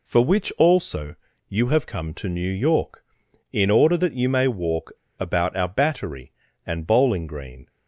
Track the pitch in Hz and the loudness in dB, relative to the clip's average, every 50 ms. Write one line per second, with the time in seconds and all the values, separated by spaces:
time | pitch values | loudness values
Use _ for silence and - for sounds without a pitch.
0 | _ _ - 120 123 135 190 208 - - - - 160 170 180 180 - - - 76 | _ _ 2 2 4 4 2 0 0 -4 0 2 4 4 4 2 0 -4 -8 -8
1 | 76 76 76 _ _ _ _ _ _ _ 95 104 120 123 147 156 - - - 90 | -8 -10 -12 _ _ _ _ _ _ _ -2 0 0 2 2 0 0 -2 -6 -6
2 | 80 80 78 - - 92 87 87 90 92 95 95 117 156 165 117 73 - - _ | -6 -6 -6 -6 -6 -4 -4 -2 -2 -4 -2 -2 0 0 2 0 0 -4 -12 _
3 | _ _ _ _ _ _ _ _ _ _ - 104 98 98 104 117 143 160 175 160 | _ _ _ _ _ _ _ _ _ _ -2 0 2 4 6 6 6 4 4 2
4 | 175 - - 127 123 127 131 127 131 131 117 92 87 82 80 82 - - - _ | 0 -2 0 0 0 0 2 2 0 0 0 -2 -2 0 0 -2 -4 -8 -20 _
5 | _ _ _ _ 95 85 95 87 85 87 - 92 90 90 92 - 139 156 151 - | _ _ _ _ -6 -2 0 0 0 0 0 -2 -4 -2 0 0 0 0 -2 -6
6 | - 85 71 65 62 - _ _ _ _ _ _ _ - 82 82 80 85 110 123 | -8 -8 -8 -10 -12 -18 _ _ _ _ _ _ _ -6 -6 -6 0 2 2 4
7 | 139 127 104 87 82 78 80 71 67 65 64 65 65 _ _ _ _ | 4 2 0 -2 -4 -6 -8 -8 -10 -10 -14 -16 -18 _ _ _ _